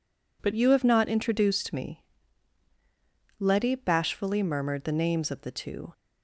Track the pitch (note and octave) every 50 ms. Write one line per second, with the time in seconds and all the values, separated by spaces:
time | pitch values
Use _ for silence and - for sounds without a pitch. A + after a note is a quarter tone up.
0 | _ _ _ _ _ _ _ _ - G3+ G#3+ A3 A#3+ B3+ C4+ C4+ - A#3+ A#3 A3
1 | A3 - A3 A3 - - G#3+ G#3+ G#3 G3+ G3 - - - - C3 - - D3+ _
2 | _ _ _ _ _ _ _ _ _ _ _ _ _ _ _ _ _ _ _ _
3 | _ _ _ _ _ _ _ _ G3 F#3+ G3 G3+ A3+ B3 C4 C4 _ - E3+ E3
4 | E3 - - - G3 F#3+ G3+ G#3 G3+ F3 D3+ C#3+ C#3 C#3+ C#3+ C#3 - D#3+ D3+ D#3
5 | E3 E3+ E3+ E3 D3+ - C#3 - - B2+ - - - C3+ - B2+ D3+ E3+ - _
6 | _ _ _ _